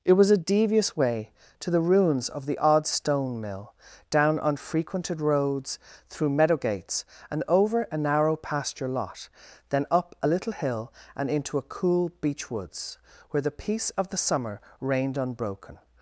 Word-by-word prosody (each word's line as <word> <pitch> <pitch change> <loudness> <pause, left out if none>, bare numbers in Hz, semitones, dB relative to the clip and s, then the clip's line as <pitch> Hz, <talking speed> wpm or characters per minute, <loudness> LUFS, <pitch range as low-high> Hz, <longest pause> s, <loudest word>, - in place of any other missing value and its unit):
It 185 - +8
was 200 +2 +7
a 210 - +8
devious 210 +3 +2
way 115 -6 0 0.3
to - - -5
the 175 -1 +4
ruins 165 -7 +4
of 145 -1 -9
the 145 - -1
odd 155 0 +5
stone 135 -5 0
mill, 100 0 -10 0.3
down 155 +1 +4
unfrequented 160 +3 -2
roads, 140 -2 0 0.3
through 150 -2 -1
meadow 155 +3 +5
gates, 100 - -3 0.2
and 150 - -2
over 210 +7 +4
a 155 -8 -5
narrow 150 +1 +3
pasture 145 -2 -4
lot, 130 -1 -5 0.4
then 140 0 +1
up 175 +1 +1
a 145 - +3
little 185 +8 0
hill 125 - -4 0.2
and 140 +1 -3
into 145 -1 -1
a 135 - -5
cool 175 -2 0
beech 145 -2 -3
woods, - - -7 0.3
where 145 - +1
the 150 - 0
peace 210 +9 -3
of 195 -1 -3
the 190 - -6
summer 120 - 0 0.2
reigned 135 +1 -1
unbroken. 115 -6 -6
150 Hz, 165 wpm, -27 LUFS, 135-175 Hz, 0.4 s, It